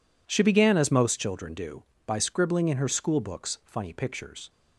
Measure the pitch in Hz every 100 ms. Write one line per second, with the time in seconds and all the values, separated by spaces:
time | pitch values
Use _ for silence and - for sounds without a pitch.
0 | _ _ _ - 202 202 220 185 143 131
1 | 117 - 107 92 85 82 80 - _ _
2 | - 110 - - 175 175 165 135 135 -
3 | - 151 101 85 - - _ 117 92 -
4 | 131 - - - - _ _